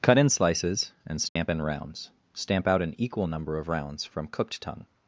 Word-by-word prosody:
Cut 125 +1 +8
in 140 0 +8
slices 85 -4 +3
and 75 -1 -5
stamp 85 0 0
in 85 -2 +1
rounds. 75 0 -5 0.2
Stamp 95 -2 0
out 95 -1 +5
an 85 - -3
equal 115 -5 -1
number 80 -1 -4
of 80 - -7
rounds 75 -3 -3
from - - -7
cooked - - -4
tongue. - - -10
85 Hz, 200 wpm, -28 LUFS, 80-95 Hz, 0.2 s, Cut